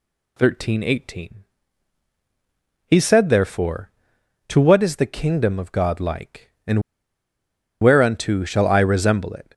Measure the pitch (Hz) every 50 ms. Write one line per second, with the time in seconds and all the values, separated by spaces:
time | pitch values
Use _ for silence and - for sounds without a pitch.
0 | _ _ _ _ _ _ _ _ 127 120 - _ - - 110 110 95 92 135 117
1 | _ - - 90 82 - - 104 _ _ _ _ _ _ _ _ _ _ _ _
2 | _ _ _ _ _ _ _ _ _ _ _ _ _ _ _ _ _ _ 160 180
3 | - - 214 226 214 165 120 101 95 - - - 87 85 82 - 98 _ _ _
4 | _ _ _ _ _ _ _ _ _ - - 143 139 151 190 202 208 180 151 -
5 | 139 - - - - 151 165 160 120 101 95 95 90 - - 98 90 87 85 82
6 | 90 85 76 67 - _ - - _ _ _ _ _ - 107 107 - _ _ _
7 | _ _ _ _ _ _ _ _ _ _ _ _ _ _ _ _ 110 120 139 143
8 | 127 117 113 - - - 107 95 92 - - 104 101 95 98 98 98 95 98 95
9 | 92 107 107 101 87 92 101 - - _ _